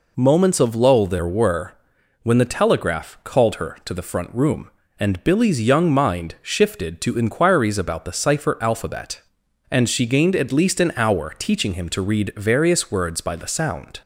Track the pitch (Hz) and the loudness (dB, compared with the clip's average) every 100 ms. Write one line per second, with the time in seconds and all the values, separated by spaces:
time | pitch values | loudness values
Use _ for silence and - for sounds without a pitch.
0 | _ - 131 160 190 175 123 113 127 127 | _ 0 4 6 4 2 0 4 4 6
1 | 95 90 85 98 110 85 - _ _ _ | 4 -2 -2 0 0 0 -6 _ _ _
2 | _ _ 113 123 123 - 214 143 87 82 | _ _ 2 2 2 0 2 2 0 -4
3 | - - - 135 113 - 82 - - 90 | -10 -20 -2 2 2 2 -10 -10 -10 -10
4 | - 95 87 113 147 90 - _ _ _ | -6 -8 -6 -2 0 0 -8 _ _ _
5 | 104 92 - 196 233 139 110 143 175 135 | -2 0 0 2 2 2 2 4 4 2
6 | 135 87 85 - - - - - 82 85 | 2 -2 -8 -12 -10 0 0 0 -10 -4
7 | 120 120 113 - 175 180 107 101 85 80 | -4 0 -2 2 2 4 2 -2 -4 -6
8 | - - 147 147 - - 113 113 - - | -8 -4 -2 0 -2 -2 -2 -4 -6 -10
9 | - - _ _ _ _ _ 139 120 - | -12 -16 _ _ _ _ _ -2 0 -2
10 | 117 135 170 196 127 135 185 - 175 - | 0 2 2 0 0 0 0 0 -2 0
11 | 110 92 73 - - 208 107 87 85 98 | 0 0 -4 -8 -4 -2 -2 -4 -6 -4
12 | 95 107 101 - 104 127 170 170 - 95 | -2 0 -2 -2 0 2 2 0 -2 -2
13 | 85 82 - 85 - - 160 78 - - | -2 -4 -6 -8 -8 -4 -4 -6 -12 -20